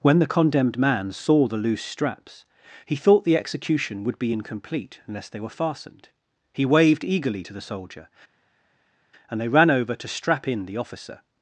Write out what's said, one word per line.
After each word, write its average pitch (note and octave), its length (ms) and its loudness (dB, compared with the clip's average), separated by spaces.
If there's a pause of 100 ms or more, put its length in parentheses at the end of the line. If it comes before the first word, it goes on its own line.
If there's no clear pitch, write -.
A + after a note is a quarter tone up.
When C#3+ 160 6
the E3 100 4
Condemned C#3 520 0
Man A2+ 320 -2
saw D3 360 2
the A2 120 -4
loose A2 240 -2
straps, - 640 -10 (400)
he D3+ 100 -4
thought G3+ 300 6
the E3 100 4
execution C#3+ 680 -4
would A#2 140 -2
be A#2 140 -2
incomplete A2 800 -8
unless G#2 200 -10
they A2 120 -12
were A2 100 -10
fastened. - 600 -8 (420)
He C#3 140 0
waved D#3 380 6
eagerly C3+ 400 -2
to - 100 -16
the G2 80 -10
Soldier, F#2 480 -12 (1200)
and A2 100 -4
they A#2 80 -4
ran D#3 220 6
over B2 240 0
to - 140 -10
strap - 400 -4
in G#2+ 160 -4
the G2 140 -10
Officer. - 440 -14 (180)